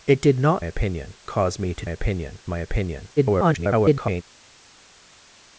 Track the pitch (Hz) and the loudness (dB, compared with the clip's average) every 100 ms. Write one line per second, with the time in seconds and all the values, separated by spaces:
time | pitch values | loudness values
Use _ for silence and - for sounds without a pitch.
0 | - 139 147 131 147 175 85 - 104 85 | 2 4 4 4 2 0 -4 -2 -2 -4
1 | 69 - - - 92 - 92 87 - 82 | -10 -16 -6 -2 0 -2 -6 -6 -8 -4
2 | 110 92 76 92 - 85 82 120 92 73 | -2 -2 -6 -10 -8 -6 -2 -2 -2 -6
3 | 92 - 131 95 160 147 87 113 104 139 | -2 0 2 4 2 2 0 4 4 2
4 | 113 90 - - - - - - - - | -2 -6 -8 -20 -20 -20 -20 -20 -20 -20
5 | - - - - - | -20 -20 -20 -20 -20